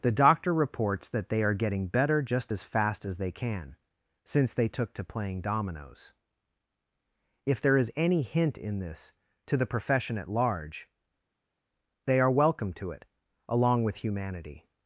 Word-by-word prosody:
The 120 - +3
doctor 160 - +6
reports 120 - 0
that 110 -6 -4
they 110 0 +1
are 105 0 +3
getting 100 -2 -1
better 145 +10 +2
just 125 -2 -1
as 100 -4 -2
fast 105 -1 -1
as 95 -3 -5
they 95 -2 -4
can 100 - -6 0.5
since 135 -5 +2
they 115 -2 +1
took 120 -4 -4
to 100 - -7
playing 95 0 -6
dominoes. 95 -10 -5 1.3
If 140 -4 +1
there 135 -1 +5
is 120 -3 +2
any 170 0 +3
hint 155 +2 0
in 105 -2 -6
this 85 -3 -6 0.3
to 145 - +1
the 130 -2 +1
profession 120 +1 0
at 90 - -9
large, 100 -9 -2 1.2
they 130 0 +4
are 130 0 +5
welcome 130 - +3
to - - -7
it, - - -17 0.4
along 120 0 +3
with 105 0 -4
humanity. 95 -8 -6
110 Hz, 160 wpm, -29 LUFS, 100-130 Hz, 1.3 s, doctor